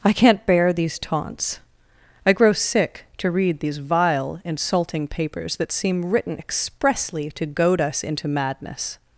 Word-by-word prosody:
I 205 +1 +5
can't 225 -2 +6
bear 180 -1 +5
these 165 -2 -2
taunts! - - -4 0.7
I 195 - +8
grow 215 +1 +6
sick - - 0
to 185 - -1
read 180 -3 0
these 150 -1 -4
vile, 150 -1 +1
insulting 165 -1 -1
papers 155 +1 -5
that 165 - -4
seem 180 -2 -1
written 235 +4 0
expressly 170 - -1
to 160 - -5
goad 170 +4 +2
us 145 0 -1
into 155 0 -4
madness!... 135 -2 -4
170 Hz, 150 wpm, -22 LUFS, 150-185 Hz, 0.7 s, I